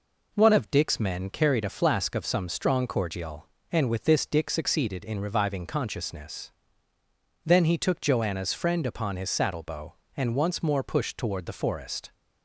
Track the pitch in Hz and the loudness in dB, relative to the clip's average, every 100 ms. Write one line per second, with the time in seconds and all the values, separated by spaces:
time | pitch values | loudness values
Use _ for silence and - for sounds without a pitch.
0 | _ _ _ - 214 180 110 139 151 - | _ _ _ 4 6 6 4 2 2 0
1 | 101 90 95 - 151 127 98 - 165 107 | 0 -2 -6 0 2 2 -2 0 2 2
2 | - 120 - 113 90 - 143 131 127 - | 0 -4 -2 -4 -4 -2 0 2 0 -2
3 | 87 90 82 76 - _ _ 170 127 113 | -2 -4 -8 -10 -16 _ _ 0 2 0
4 | - 156 - 151 - - - - 117 92 | 4 4 4 0 0 -4 -2 0 -2 -4
5 | 104 104 101 107 101 95 85 151 120 - | -6 -4 -2 0 0 -2 -4 -4 -4 -6
6 | - 76 73 - - _ _ _ _ _ | -8 -10 -12 -14 -16 _ _ _ _ _
7 | _ _ _ _ 156 180 165 170 - 175 | _ _ _ _ 4 6 6 2 0 0
8 | - 123 110 95 95 - 170 175 127 - | 2 2 2 0 -4 -2 0 0 -2 -2
9 | 107 92 92 - 117 85 80 76 76 _ | -4 -2 -4 0 -2 -2 -8 -8 -10 _
10 | _ - 127 120 170 - 160 143 - 151 | _ -4 -2 2 0 0 0 0 0 -2
11 | - - 117 95 87 - 127 82 65 - | -2 -4 -2 -2 -6 -4 -2 -2 -6 -10
12 | - _ _ _ | -12 _ _ _